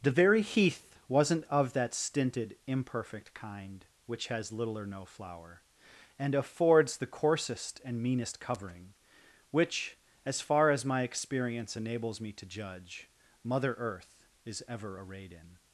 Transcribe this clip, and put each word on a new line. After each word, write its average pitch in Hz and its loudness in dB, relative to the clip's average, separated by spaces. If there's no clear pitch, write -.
The 131 6
very 190 8
heath - 2
wasn't 151 4
of 139 2
that 120 0
stinted 127 -2
imperfect 123 -6
kind 98 -12
which 117 -6
has 113 -4
little 113 -4
or 101 -8
no 98 -10
flower, 85 -14
and 139 0
affords 156 6
the 165 -4
coarsest - -2
and 120 -4
meanest 123 -2
covering, 95 -8
which, - 0
as 135 -4
far 151 6
as 131 2
my 131 0
experience 120 -4
enables 113 -4
me 107 -6
to - -14
judge, 92 -12
mother 127 0
Earth 104 -8
is 110 -10
ever 101 -10
arrayed 95 -14
in. 85 -20